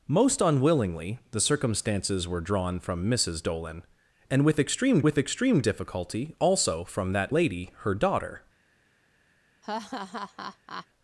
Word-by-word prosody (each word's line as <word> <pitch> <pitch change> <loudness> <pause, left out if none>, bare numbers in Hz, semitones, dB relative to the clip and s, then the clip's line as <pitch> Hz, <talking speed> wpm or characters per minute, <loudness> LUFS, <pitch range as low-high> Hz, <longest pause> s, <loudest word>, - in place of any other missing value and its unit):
Most 255 +6 +4
unwillingly 125 - +2
the 110 - -4
circumstances 100 -7 +1
were 85 0 -4
drawn 90 0 -2
from 90 +1 -5
Missus 95 -9 +1
Dolan, 80 0 -7 0.4
and 135 +2 +3
with 155 -1 +4
extreme 230 - +3
with 150 -1 +3
extreme 220 - +2
difficulty 105 - -4
also 180 - +3
from 95 -1 -4
that 100 +7 -1
lady 140 - 0
her - - -1
daughter. - - -2
105 Hz, 115 wpm, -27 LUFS, 90-150 Hz, 0.4 s, Most